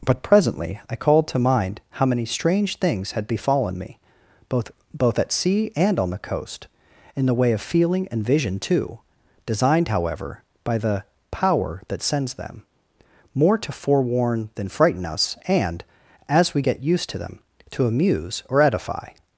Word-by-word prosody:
But 130 Hz, -, +1 dB
presently 105 Hz, -, +3 dB
I -, -, -4 dB
called 155 Hz, +5 st, +4 dB
to 130 Hz, -, -1 dB
mind 120 Hz, -6 st, +1 dB
how 135 Hz, -, 0 dB
many 120 Hz, -3 st, 0 dB
strange 185 Hz, -, 0 dB
things 105 Hz, -, -1 dB
had 110 Hz, -2 st, -5 dB
befallen 115 Hz, -3 st, 0 dB
me, 90 Hz, -, -12 dB, 0.5 s
both 125 Hz, -3 st, -2 dB, 0.2 s
both 125 Hz, -6 st, +1 dB
at -, -, 0 dB
sea 210 Hz, +4 st, +1 dB
and 195 Hz, +2 st, +2 dB
on 90 Hz, -, 0 dB
the 90 Hz, -, -5 dB
coast, -, -, -8 dB, 0.5 s
in 135 Hz, -, 0 dB
the 125 Hz, -2 st, +2 dB
way 125 Hz, -1 st, +4 dB
of 105 Hz, -, -3 dB
feeling 175 Hz, -, +1 dB
and 110 Hz, -2 st, -3 dB
vision 125 Hz, -8 st, +1 dB
too, -, -, -1 dB, 0.5 s
designed, 135 Hz, +10 st, +2 dB
however, 85 Hz, -3 st, -3 dB, 0.2 s
by 115 Hz, -1 st, 0 dB
the 105 Hz, -3 st, -2 dB, 0.3 s
Power 80 Hz, +4 st, 0 dB
that -, -, -6 dB
sends 135 Hz, -4 st, 0 dB
them, -, -, -13 dB, 0.7 s
more 165 Hz, +11 st, +4 dB
to 155 Hz, -, -7 dB
forewarn 125 Hz, -5 st, 0 dB
than 100 Hz, -3 st, -5 dB
frighten 90 Hz, 0 st, +2 dB
us, 80 Hz, -2 st, 0 dB
and, 85 Hz, 0 st, 0 dB, 0.5 s
as 170 Hz, +4 st, +4 dB
we 145 Hz, -, +1 dB
get 130 Hz, -3 st, 0 dB
used 170 Hz, +5 st, 0 dB
to -, -, -7 dB
them, -, -, -11 dB, 0.3 s
to 135 Hz, -, 0 dB
amuse 145 Hz, -, 0 dB
or 140 Hz, +3 st, +5 dB
edify. 150 Hz, -, 0 dB
125 Hz, 165 wpm, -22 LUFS, 110-155 Hz, 0.7 s, or